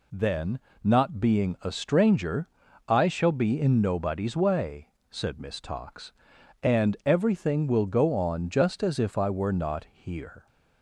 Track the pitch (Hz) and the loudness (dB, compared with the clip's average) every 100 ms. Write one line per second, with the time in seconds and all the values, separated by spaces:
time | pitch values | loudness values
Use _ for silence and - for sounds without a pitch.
0 | _ 98 110 82 87 127 _ _ 104 123 | _ -2 -2 0 -4 -6 _ _ 4 4
1 | 135 120 117 107 95 87 92 - - 147 | 2 0 2 2 0 -4 -8 -8 0 4
2 | 220 190 82 110 170 _ _ - - 117 | 4 2 0 -4 -6 _ _ -20 0 2
3 | 175 - 170 143 110 143 143 123 101 90 | 2 2 0 2 0 2 4 4 2 0
4 | 80 85 107 160 190 185 82 73 - _ | -2 -4 -4 0 0 0 -4 -10 -18 _
5 | _ - 95 73 69 - - 67 62 - | _ -8 -8 -6 -12 -14 -10 -10 -10 -18
6 | - _ _ - - _ 127 117 107 101 | -20 _ _ -20 -20 _ 0 2 2 0
7 | 139 175 226 185 156 147 147 117 101 117 | 0 2 0 -2 -2 -2 0 0 2 2
8 | 160 117 87 85 87 131 180 - 202 143 | 2 0 -2 -2 -2 0 0 0 -4 -2
9 | 107 - 101 95 98 92 76 76 - _ | -2 -2 -2 -2 -2 0 -2 -6 -10 _
10 | - 82 - - _ _ _ _ | -10 -10 -10 -18 _ _ _ _